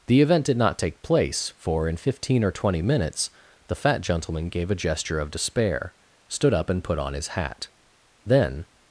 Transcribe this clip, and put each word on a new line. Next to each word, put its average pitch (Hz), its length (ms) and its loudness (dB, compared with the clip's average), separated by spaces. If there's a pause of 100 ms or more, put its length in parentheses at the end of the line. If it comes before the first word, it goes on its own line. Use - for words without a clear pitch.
The 127 140 8
event 151 240 4
did 127 120 2
not 107 220 2
take - 240 -4
place, - 540 0
for, 80 300 -2
in 82 80 -2
fifteen 127 480 -2
or 95 80 2
twenty 90 300 0
minutes, 104 480 -2 (380)
the - 80 -2
fat - 260 0
gentleman 85 480 -4
gave 87 220 -4
a 101 40 2
gesture 80 440 -2
of 73 120 -4
despair, 92 640 -2 (340)
stood - 260 2
up 82 160 0
and 92 140 0
put 80 160 -2
on 69 140 -4
his 71 160 -6
hat. - 400 -6 (560)
Then 95 400 2 (240)